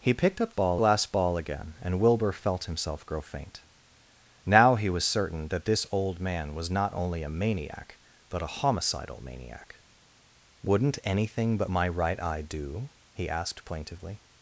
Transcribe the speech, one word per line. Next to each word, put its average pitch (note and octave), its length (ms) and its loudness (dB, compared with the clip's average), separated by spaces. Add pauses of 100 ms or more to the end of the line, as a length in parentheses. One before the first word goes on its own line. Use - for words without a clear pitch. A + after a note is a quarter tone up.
He B2 140 2
picked F#3+ 260 0
up A3+ 120 -2
ball F2+ 300 2
glass G#2+ 260 4
ball F2+ 300 2
again D#2 460 -6
and F2+ 160 -2
Wilbur A2+ 320 4
felt F#2 360 -4
himself D#2 380 -6
grow D#2 160 -6
faint. - 440 -14 (800)
Now A#2 300 10
he G#2+ 120 0
was F2 160 0
certain E2 440 -2
that E2+ 160 -2
this - 260 0
old F#2+ 300 -2
man E2+ 340 -4
was E2 160 -6
not G2 240 0
only F2 300 -4
a D2 60 -6
maniac F2+ 680 -4 (300)
but F2+ 120 -6
a - 220 -8
homicidal G2+ 580 -2
maniac! B1+ 600 -16 (800)
"Wouldn't G#2+ 400 2
anything G#2+ 560 0
but G2 100 0
my F2+ 220 2
right E2+ 320 0
eye D#2 220 -4
do?" D#2 480 -8 (240)
he F2+ 120 -4
asked E2 380 -6
plaintively. F2 560 -10 (200)